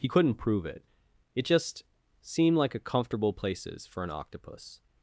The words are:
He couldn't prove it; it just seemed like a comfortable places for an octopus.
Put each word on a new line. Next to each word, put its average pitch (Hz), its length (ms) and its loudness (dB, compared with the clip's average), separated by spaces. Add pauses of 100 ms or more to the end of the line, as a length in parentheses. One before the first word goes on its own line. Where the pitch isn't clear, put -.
He 131 80 0
couldn't 151 280 4
prove 101 300 0
it; 69 200 -10 (500)
it 127 100 -2
just - 380 0 (380)
seemed 165 360 2
like 139 160 2
a 113 60 -6
comfortable 110 540 0
places 90 520 -6
for 90 200 -8
an 82 60 -6
octopus. - 680 -12 (240)